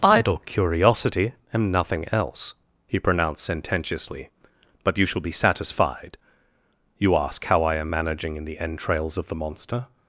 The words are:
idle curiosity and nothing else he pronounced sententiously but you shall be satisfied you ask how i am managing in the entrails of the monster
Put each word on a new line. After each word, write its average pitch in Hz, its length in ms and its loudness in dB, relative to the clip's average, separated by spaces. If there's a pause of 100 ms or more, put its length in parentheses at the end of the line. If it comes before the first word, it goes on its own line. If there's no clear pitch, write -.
idle 113 420 4
curiosity 95 880 2 (200)
and 107 180 0
nothing 87 400 0
else 95 440 -2 (320)
he 98 120 -2
pronounced 82 460 0
sententiously 80 840 -4 (540)
but 95 140 0
you 98 80 4
shall 90 160 -4
be 82 100 -6
satisfied - 880 0 (800)
you 92 180 4
ask 73 300 -2
how 87 180 2
i 80 120 0
am 78 160 -4
managing 80 460 -4
in 78 100 -10
the 78 140 -10
entrails 80 580 -4
of 85 100 -6
the 82 80 -6
monster 80 520 -6 (200)